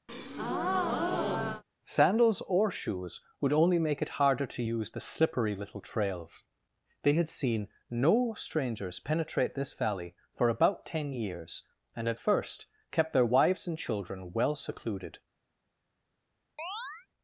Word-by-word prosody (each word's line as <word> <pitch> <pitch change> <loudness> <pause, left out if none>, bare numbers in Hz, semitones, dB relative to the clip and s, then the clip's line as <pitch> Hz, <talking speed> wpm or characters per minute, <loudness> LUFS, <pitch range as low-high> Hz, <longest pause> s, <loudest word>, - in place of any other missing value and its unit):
Sandals 225 -2 +5
or 195 +2 +2
shoes 90 - -5 0.2
would 140 +1 +3
only 170 +3 +5
make 155 -3 0
it - - -3
harder 140 -1 +4
to 125 - -5
use 115 -1 -2
the - - -7
slippery 115 -10 +2
little 100 +3 -8
trails. 95 -6 -3 0.6
They 145 - +5
had 165 0 +2
seen 115 -10 +1 0.2
no 210 - +3
strangers 115 - -2
penetrate 155 0 -1
this 140 -1 +2
valley 90 -5 -3 0.2
for 120 - +3
about 165 - +2
ten 150 -3 -3
years, 90 -9 -4 0.3
and 115 0 -3
at 115 0 -1
first - - +1 0.2
kept 160 0 +1
their 130 -3 +5
wives 130 - +4
and 165 -2 -3
children 95 - -5
well 120 +9 +2
secluded. 110 -9 -5
125 Hz, 125 wpm, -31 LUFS, 105-160 Hz, 0.6 s, Sandals